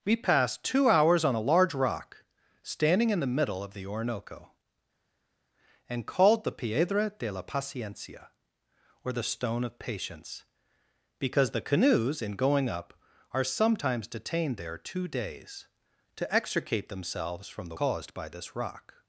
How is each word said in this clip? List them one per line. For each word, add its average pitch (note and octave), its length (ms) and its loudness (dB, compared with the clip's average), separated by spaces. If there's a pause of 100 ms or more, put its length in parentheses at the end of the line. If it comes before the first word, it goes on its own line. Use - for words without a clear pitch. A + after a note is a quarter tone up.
We G#3+ 120 4
passed D3 480 2
two C4+ 260 4
hours E3+ 340 6
on C3 120 4
a A2 120 0
large E3+ 280 4
rock, C3 500 -2 (380)
standing G#3 480 2
in G3 80 2
the C#3 80 0
middle B2 360 0
of G2+ 120 -10
the G2 100 -8
Orinoco, G2+ 640 -6 (1400)
and A#2+ 160 -4
called G#3+ 380 6
the - 80 0
Piedra F3 680 0
de A2 140 -4
la F#2+ 100 -4
Paciencia, - 840 -8 (760)
or B2+ 80 -4
the A#2 120 -2
Stone A#2+ 400 -2
of A#2 160 -6
Patience, - 640 -8 (760)
because C3+ 320 2
the - 180 -4
canoes, D3+ 540 4
in G#2 120 -4
going C3+ 360 2
up, F2 240 -6 (380)
are C3 120 -2
sometimes C#3 640 0
detained D3 520 -4
there E2 200 -8
two F3+ 300 -6
days, F#2+ 580 -8 (500)
to - 160 -4
extricate D#3 580 -2
themselves F2 600 -6
from G2 160 -10
the E2 120 -8
caused F#2 420 -4
by D#2+ 140 -8
this E2+ 260 -14
rock. - 420 -10 (140)